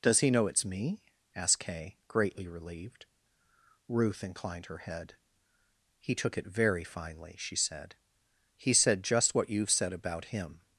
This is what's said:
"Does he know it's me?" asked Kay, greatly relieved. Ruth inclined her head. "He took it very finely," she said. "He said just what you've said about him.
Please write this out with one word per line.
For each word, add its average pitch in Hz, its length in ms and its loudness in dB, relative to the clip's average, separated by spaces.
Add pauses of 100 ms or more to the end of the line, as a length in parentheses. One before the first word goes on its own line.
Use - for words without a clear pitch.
"Does 117 180 6
he 139 120 6
know 117 160 6
it's - 180 0
me?" 107 400 -4 (300)
asked - 240 2
Kay, 85 380 -8 (100)
greatly 101 400 -2
relieved. 85 580 -12 (840)
Ruth 117 360 2
inclined 92 440 -8
her 82 120 -10
head. - 360 -10 (840)
"He - 160 -2
took - 220 -2
it 90 100 -6
very 98 380 2
finely," 82 540 -12
she - 180 -10
said. 78 400 -4 (600)
"He - 160 0
said 101 320 6
just - 300 2
what 117 160 2
you've 104 200 0
said 90 220 2
about 85 340 -8
him. 85 360 -8 (160)